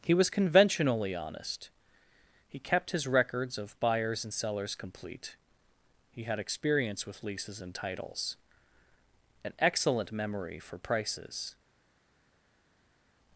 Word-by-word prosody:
He 170 - +4
was 185 +1 +6
conventionally 165 - +5
honest, 80 -2 -7 0.8
he 140 - -11
kept 180 +7 +1
his 165 -6 -1
records 125 -1 +2
of 105 0 -10
buyers 115 -1 +1
and 110 -2 -9
sellers 105 -2 -3
complete, 95 - -12 0.8
he 115 - -11
had 110 -2 -3
experience 125 -2 0
with 100 +1 -13
leases 100 0 -7
and 90 -1 -12
titles - - -5 1.1
an - - -7
excellent - - +3
memory 105 -5 -5
for - - -13
prices. - - -3
115 Hz, 110 wpm, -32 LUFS, 100-140 Hz, 1.1 s, was